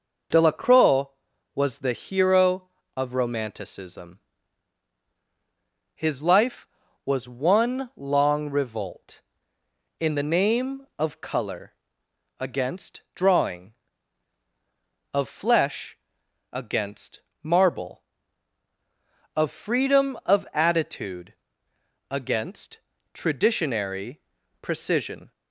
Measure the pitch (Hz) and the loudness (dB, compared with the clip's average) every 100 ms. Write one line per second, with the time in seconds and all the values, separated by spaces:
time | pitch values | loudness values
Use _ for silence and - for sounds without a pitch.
0 | _ _ _ 165 165 - - 254 196 135 | _ _ _ 4 4 2 6 6 8 4
1 | 139 _ _ _ _ - 139 - 131 120 | 0 _ _ _ _ -2 -2 0 -4 -4
2 | - 190 185 185 185 185 _ _ _ - | -4 0 4 4 4 0 _ _ _ -6
3 | 131 127 123 120 107 - 98 - 92 95 | -2 -2 -2 -2 -6 -8 -10 -10 -12 -12
4 | 87 92 _ _ _ _ _ _ _ _ | -14 -18 _ _ _ _ _ _ _ _
5 | _ _ _ _ _ _ _ _ _ _ | _ _ _ _ _ _ _ _ _ _
6 | 156 135 156 190 247 - _ _ _ _ | -4 -2 4 4 2 -6 _ _ _ _
7 | - 135 123 120 151 214 240 262 254 - | -2 -2 -4 -2 2 2 2 -4 -8 -10
8 | 139 143 147 147 147 143 127 110 95 - | -2 2 2 0 -2 -2 -2 -4 -6 -10
9 | - - _ _ _ _ _ _ _ _ | -20 -20 _ _ _ _ _ _ _ _
10 | 160 147 147 170 202 233 262 269 269 - | -2 0 0 2 2 0 -2 -8 -14 -4
11 | 156 - - 135 104 90 98 _ _ _ | -4 -4 -4 -2 -2 -8 -12 _ _ _
12 | _ _ _ _ 131 135 127 180 - - | _ _ _ _ -6 -2 -4 -4 -12 -14
13 | _ - 190 175 110 90 95 _ _ _ | _ 0 2 4 2 -4 -14 _ _ _
14 | _ _ _ _ _ _ _ _ _ _ | _ _ _ _ _ _ _ _ _ _
15 | _ 139 135 - 214 233 147 - - - | _ -2 -2 -4 2 2 2 -4 -14 -18
16 | _ _ _ _ _ 131 113 117 101 104 | _ _ _ _ _ -10 -4 -2 -2 -8
17 | - - _ _ 156 175 190 117 87 - | -16 -18 _ _ 0 4 4 2 -10 -12
18 | _ _ _ _ _ _ _ _ _ _ | _ _ _ _ _ _ _ _ _ _
19 | _ _ _ - 156 - - 247 269 277 | _ _ _ -2 -2 -2 -4 -2 2 2
20 | 277 254 - 196 - 151 165 165 147 - | 2 -6 0 0 0 0 2 2 -2 -6
21 | 104 90 87 _ _ _ _ _ _ _ | -8 -8 -12 _ _ _ _ _ _ _
22 | _ 139 123 113 131 208 - - _ _ | _ -6 0 -2 -2 -10 -12 -16 _ _
23 | _ - 170 135 220 226 151 113 98 95 | _ -4 -2 2 2 2 -2 -2 -2 -4
24 | 107 151 _ _ _ _ - 156 - 165 | -8 -12 _ _ _ _ -6 -4 0 0
25 | 117 92 - _ _ | -2 -12 -14 _ _